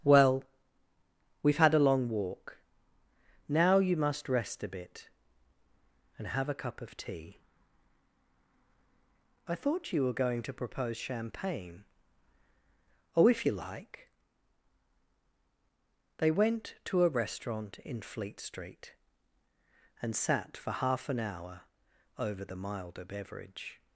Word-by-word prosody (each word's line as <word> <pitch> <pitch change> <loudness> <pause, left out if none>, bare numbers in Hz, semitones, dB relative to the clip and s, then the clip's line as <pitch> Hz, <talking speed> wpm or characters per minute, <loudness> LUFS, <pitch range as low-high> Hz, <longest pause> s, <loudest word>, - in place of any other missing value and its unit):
Well, 140 -2 +8 1.0
we've 145 +2 +4
had 155 -1 +8
a 150 -2 +7
long 135 -3 +4
walk; 105 -5 -5 0.9
now 170 +6 +6
you 185 -2 +4
must 145 -2 -1
rest 125 -5 -1
a - - -2
bit, 90 -2 -12 1.1
and - - -7
have 135 +2 -1
a 145 -1 -3
cup - - -7
of - - -12
tea.' 80 0 -10 2.1
'I 170 - -1
thought 305 - -2
you 150 -5 +3
were 130 0 +1
going 120 -1 0
to 125 +3 -9
propose 120 -2 -4
champagne.' 115 - -6 1.3
'Oh 165 +5 +9
if 235 -1 +4
you - - +4
like' - - -10 2.1
They 160 -1 +4
went 220 +5 +1
to 180 -2 +3
a 170 -6 +4
restaurant 110 -2 -3
in 120 -6 -6
Fleet 100 0 -8
Street, - - -11 1.1
and - - -3
sat - - 0
for - - -6
half 130 +2 -1
an 130 -3 0
hour 90 -4 -7 0.5
over 105 -2 -4
the 95 - -10
milder 95 -2 -8
beverage. 100 0 -10
130 Hz, 120 wpm, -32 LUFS, 100-155 Hz, 2.1 s, Oh